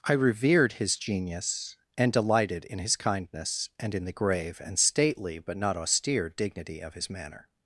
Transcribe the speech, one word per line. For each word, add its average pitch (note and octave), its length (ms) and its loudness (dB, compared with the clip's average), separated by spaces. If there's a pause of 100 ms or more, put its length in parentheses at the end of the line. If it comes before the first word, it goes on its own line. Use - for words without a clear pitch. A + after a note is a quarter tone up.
I D3 100 2
revered C3 600 4
his - 240 0
genius, F2+ 800 -6 (200)
and B2 140 4
delighted G#2+ 540 2
in F#2+ 140 -8
his F2 160 0
kindness F2+ 800 -4
and G#2+ 160 -4
in F#2 120 -4
the F#2 80 -6
grave F2+ 500 0
and G2 160 -2
stately A2 580 2
but E2 200 -8
not G2 200 0
austere E2+ 520 0
dignity E2 500 -6
of E2 160 -12
his F2 140 -8
manner. E2 380 -12 (180)